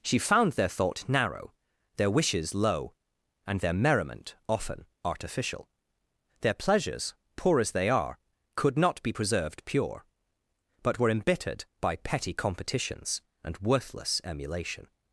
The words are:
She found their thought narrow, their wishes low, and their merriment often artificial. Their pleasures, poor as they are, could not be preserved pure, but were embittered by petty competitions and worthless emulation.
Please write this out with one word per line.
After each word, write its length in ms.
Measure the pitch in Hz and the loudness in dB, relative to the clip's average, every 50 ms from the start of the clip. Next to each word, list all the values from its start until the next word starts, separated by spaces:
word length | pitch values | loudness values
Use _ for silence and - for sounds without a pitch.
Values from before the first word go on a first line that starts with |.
She 160 | - - - | 0 2 0
found 360 | 120 - - 202 226 233 175 - | 2 4 4 4 6 4 4 2
their 140 | - 101 | 2 0
thought 400 | 87 - - 95 90 - - - | 0 2 0 0 0 0 -4 -2
narrow, 460 | - 131 139 123 92 64 50 - - _ _ _ _ _ _ _ _ _ | 0 2 2 2 0 -4 -8 -12 -14 _ _ _ _ _ _ _ _ _
their 120 | - 104 101 | 2 2 4
wishes 460 | 101 143 160 - - 87 80 78 - | 4 4 2 2 0 -2 -2 -2 0
low, 380 | 98 107 110 90 76 65 60 _ _ _ _ _ _ _ _ _ _ _ | 0 2 2 2 0 -4 -8 _ _ _ _ _ _ _ _ _ _ _
and 140 | 98 101 95 | -4 -2 0
their 140 | - 85 85 | 0 0 2
merriment 600 | 95 123 151 147 110 80 67 58 53 - - - _ _ | 2 4 4 4 2 0 -2 -8 -12 -14 -16 -16 _ _
often 380 | - 110 107 - - - - - _ _ _ - | -2 -2 -2 -2 -6 -8 -10 -12 _ _ _ -4
artificial. 640 | 87 82 - - - - 135 123 - - - - _ _ _ _ _ _ _ _ _ _ _ _ _ _ _ | -4 -4 -4 -8 -6 -6 -4 -4 -4 -6 -10 -14 _ _ _ _ _ _ _ _ _ _ _ _ _ _ _
Their 120 | - 113 104 | -2 -2 0
pleasures, 600 | - - 190 202 214 - - 58 58 - - - _ _ _ _ | 0 2 2 4 4 2 -2 -6 -6 -8 -8 -10 _ _ _ _
poor 240 | - - 185 170 131 | 0 2 4 4 4
as 120 | 107 - | 4 2
they 180 | - 92 92 104 | 0 0 2 4
are, 280 | 131 117 76 62 - _ _ _ _ _ _ _ _ | 2 2 0 -2 -8 _ _ _ _ _ _ _ _
could 220 | - - 143 127 | 2 2 2 4
not 240 | 147 175 180 - - - | 4 2 2 2 0 -4
be 100 | 120 | -4
preserved 540 | 101 - 110 98 113 98 78 73 - - _ | -2 -2 0 0 2 0 0 -2 -8 -10 _
pure, 400 | - - 139 107 65 53 - - _ _ _ _ _ _ _ _ _ _ _ _ _ _ _ | -2 0 0 0 0 -6 -10 -14 _ _ _ _ _ _ _ _ _ _ _ _ _ _ _
but 160 | - 123 - - | -2 -2 2 4
were 120 | 120 113 | 4 4
embittered 540 | 110 110 - - 180 - - - - - - _ _ _ | 4 4 4 2 0 2 -2 -6 -6 -6 -10 _ _ _
by 160 | - 92 82 | -2 -2 -2
petty 360 | - _ - - 135 - 92 | -2 _ -4 -2 -2 -2 -4
competitions 880 | 85 - - 104 90 - 95 - - 123 - - - - - - - - _ _ _ _ | -4 -2 -2 -2 -2 -2 -6 -4 -2 -2 -2 -4 -8 -8 -6 -6 -6 -6 _ _ _ _
and 140 | - 82 82 92 | -8 -8 -8 -2
worthless 600 | 98 110 135 127 - - - - - - - - - | 2 2 2 2 2 -4 -12 -8 -4 -2 -4 -2 -2
emulation. 640 | 87 82 71 69 71 82 90 82 - - - - _ _ _ _ _ | -4 -6 -6 -6 -4 -6 -6 -6 -6 -10 -12 -14 _ _ _ _ _